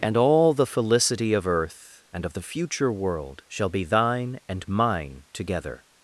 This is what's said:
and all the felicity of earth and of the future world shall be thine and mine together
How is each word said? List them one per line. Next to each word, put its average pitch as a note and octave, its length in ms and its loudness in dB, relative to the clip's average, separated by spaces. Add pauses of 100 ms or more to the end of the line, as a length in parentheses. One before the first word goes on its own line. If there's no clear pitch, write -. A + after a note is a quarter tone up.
and A2 140 0
all D#3 380 6
the C3+ 100 4
felicity A#2 680 2
of G2 120 0
earth - 640 -2
and F2 140 -6
of E2 80 -4
the F#2 80 -6
future D3+ 500 -2
world E2+ 560 -4
shall G2+ 220 -4
be F#2+ 140 -2
thine A#2+ 560 0 (100)
and F#2+ 180 -6
mine F2 680 -2
together E2 500 -6 (200)